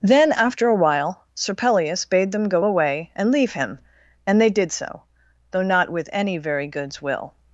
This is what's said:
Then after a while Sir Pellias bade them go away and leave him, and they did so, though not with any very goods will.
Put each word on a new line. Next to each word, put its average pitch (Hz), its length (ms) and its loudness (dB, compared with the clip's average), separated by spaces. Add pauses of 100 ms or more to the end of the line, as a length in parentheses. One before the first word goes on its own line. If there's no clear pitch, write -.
Then 277 280 6
after 240 360 0
a 233 80 4
while 156 480 0 (120)
Sir - 180 -6
Pellias 185 520 0
bade 190 260 0
them 208 160 -2
go 185 180 0
away 165 500 0
and 208 180 -2
leave 269 220 2
him, 127 260 -6 (480)
and 196 140 4
they 226 100 6
did 190 220 0
so, - 300 -12 (500)
though 185 100 -2
not 185 280 2
with 165 220 -4
any 202 260 -2
very 147 280 -4
goods 143 340 -8
will. 139 340 -6 (200)